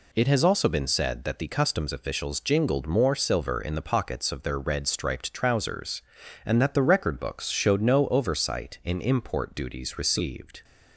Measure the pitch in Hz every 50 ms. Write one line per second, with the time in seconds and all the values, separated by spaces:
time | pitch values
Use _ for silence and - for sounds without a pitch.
0 | _ - _ - 131 131 143 131 143 180 202 - - 98 76 76 69 - - -
1 | 73 64 60 60 60 - 67 - 82 - - - 147 - - - 78 69 71 69
2 | - 76 69 - 73 71 73 - - - 143 160 160 110 76 69 67 78 80 104
3 | 123 135 139 - - - 107 87 69 65 64 55 52 67 78 78 - - - 110
4 | - - 62 60 - - - 65 - 73 71 69 67 76 73 71 69 - - -
5 | - 67 65 65 - - - - - 123 120 110 - - - - - - - -
6 | _ _ _ - - - - - - - 113 117 127 147 - 143 131 139 185 190
7 | - 85 71 64 62 52 - - - - - - - 107 101 98 107 117 131 143
8 | 143 - 113 139 123 95 78 - - - 58 62 - - - - _ 87 90 90
9 | - 117 135 127 - - - 71 60 - - - 67 62 62 64 64 - - -
10 | 73 - - - 87 71 58 - - - - - - _ _ _ - _ -